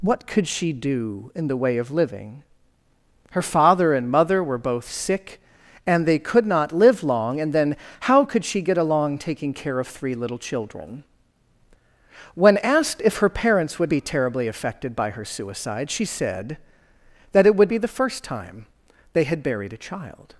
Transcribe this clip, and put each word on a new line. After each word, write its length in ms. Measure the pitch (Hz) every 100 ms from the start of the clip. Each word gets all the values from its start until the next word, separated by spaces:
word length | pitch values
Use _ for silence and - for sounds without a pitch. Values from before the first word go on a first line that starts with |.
What 240 | 190 240
could 220 | - 214 170
she 260 | - 170
do 580 | 135 139 131 110 101 117
in 120 | - 151
the 100 | 131
way 200 | 127 120
of 140 | 120
living? 500 | 156 160 101 107 135 _ _ _ _ _ _ _ _ _
Her 120 | 185
father 500 | 175 170 156 180 170
and 180 | 135 120
mother 320 | 143 165 190
were 140 | 160 123
both 340 | 127 120 -
sick 480 | - - 190 - - _ _ _ -
and 200 | - 170
they 140 | 165 156
could 260 | - 233
not 280 | 214 170 151
live 300 | 165 226 208
long 360 | 151 117 113 143
and 140 | 156
then 220 | 156 147 147 - -
how 240 | - 269
could 180 | 277 233
she 180 | - 202
get 180 | 180 175
along 400 | 160 156 147 143
taking 340 | - 151 143
care 260 | 131 151 127
of 80 | 127
three 280 | - 135
little 240 | 120 120 120
children? 640 | - 131 107 - 78 127 _ _ _ _ _ _ _ _ _ _ _ - -
When 240 | - 202 202
asked 420 | 233 302 - -
if 120 | - -
her 120 | 202
parents 480 | - 233 202 156 -
would 160 | 165
be 120 | 151
terribly 460 | - 151 127 127 117
affected 480 | 107 123 - 131
by 160 | 117 107
her 140 | 101
suicide 680 | 107 - 98 95 120 107 143
she 140 | -
said 540 | 208 - 123 92 110 151 - _ _ _ _ _ _
that 140 | 196 190
it 100 | 202
would 160 | 202
be 100 | 226
the 100 | 226
first 360 | - 262 -
time 420 | - 123 90 98 110 _ _ _ _
they 120 | 170
had 200 | 147 165
buried 280 | 139 110 98
a 60 | 110
child. 560 | - 190 123 - -